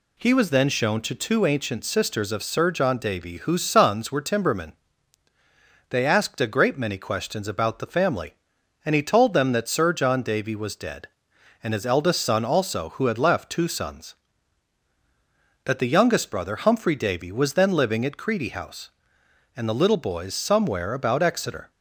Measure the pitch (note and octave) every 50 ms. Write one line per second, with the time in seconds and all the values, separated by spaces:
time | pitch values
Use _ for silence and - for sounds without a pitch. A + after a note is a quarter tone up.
0 | _ _ _ _ - A#3 B3+ C4 A3+ E3+ C#3 C3 C3+ C#3+ - - A#2+ G#2+ G#2+ A2
1 | - - C3 - - - A3 A3+ G3+ D3+ C#3+ C#3 - - B2+ G#2+ - - - G#3+
2 | G#3+ - - A#2 G#2 G2 A2 G2+ - - - D3+ E3 F3+ E3+ - C#3 B2+ B2+ A#2
3 | - G#2+ F#2+ F2+ E2+ F2 E2+ - - - E3+ F3 - - - A3+ F#3 A#2 G2+ A2
4 | A#2 - C#3 D3 C#3+ - G#3 G#3 F#3 D#3+ A#2 F#2 E2 D#2 - _ _ _ _ _
5 | _ _ _ _ _ _ _ _ _ _ _ _ _ _ _ _ _ _ - B2+
6 | B2+ C#3+ E3+ G#3+ G3 - _ - B2+ A2 G#2+ C3 E3+ A#3+ - C#3 A#2+ G#2+ G2 F#2+
7 | - - G2+ F#2 - - - A2 G2+ G#2 G#2 - A2+ A2+ A2 - - - - E3+
8 | F#3+ F#3+ C3 F2+ D#2+ D2+ _ _ _ _ _ _ _ _ _ _ _ D#3 D3+ D3+
9 | D3 - - A3+ B3+ B3 F3 D3+ C3 C3 B2 A#2 A2+ - - - D#3+ E3+ E3+ -
10 | C#3+ B2+ C3 C3 A#2 A2+ G#2+ G#2+ G#2 A2 A2 G#2 G#2+ G2+ - _ - E2 C#2+ -
11 | - - _ _ _ _ _ _ _ - _ _ - A2+ A2 G#2 G#2+ B2 B2 D3
12 | D3+ F3+ E3 - - - A2 A2 A#2 A#2 D3 F#3 F3+ - - F#2+ D#2+ D#2+ - -
13 | C3+ A#2+ A2 A2 C#3 E3+ D#3 - - _ - - E3+ E3 - - F#2 D2 C#2+ C#2
14 | - - - _ _ _ _ _ _ _ _ _ _ _ _ _ _ _ _ _
15 | _ _ _ _ _ _ _ _ _ _ _ _ _ - C3 - C3 A#2+ C3+ F3+
16 | A#3 B3+ G#3+ F3 - - - G2 F2 F2+ G#2+ - - G#3+ A#3 - - F3+ D#3+ A#2+
17 | - G#2 F#2 E2 F2+ F2 F#2+ A#2 C#3+ C#3 - F#3 F#3+ G3+ F#3 D3+ C3 G#2 A2 A2+
18 | A#2+ C#3+ C#3 - - G#3+ A3 F#3+ B2+ - - F#2+ D#2+ - - - - - _ _
19 | _ _ _ _ _ _ _ _ _ _ _ A#2+ A2+ A2 A2 B2 E3+ G3+ A3+ E3+
20 | - G2+ F2 E2 F2 G2 - - - - G3+ A3 G#3+ D#3 G2+ F2 F2 G2 A#2+ C3+
21 | - A2+ A#2+ D3+ F3 E3+ E3 - - C3 - - - _ _ _